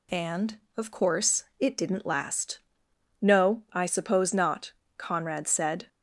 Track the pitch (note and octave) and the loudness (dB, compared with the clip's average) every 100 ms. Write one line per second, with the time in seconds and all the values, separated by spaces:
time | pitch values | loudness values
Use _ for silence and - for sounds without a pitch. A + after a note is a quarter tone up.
0 | _ F3+ E3+ F3 A3 G#3+ _ - A3 - | _ -4 -4 -2 -4 -6 _ -8 -8 0
1 | F#3 E3 A3 - - _ C4+ - E3 F#3+ | 2 2 0 0 -6 _ -2 0 -2 -2
2 | F3 C#3+ C#3+ - - - _ _ _ _ | -2 -4 -2 -6 -6 -10 _ _ _ _
3 | _ _ G3+ G3+ F#3 A3+ - F3+ F3+ - | _ _ 6 6 6 0 -4 -4 -2 -2
4 | - F#3+ F#3 G3 E3+ - - _ _ - | 2 2 2 2 0 0 -10 _ _ -16
5 | - E3+ E3 D3+ D#3 - D#3 E3+ - _ | -6 -4 -4 -6 -2 0 0 -4 -8 _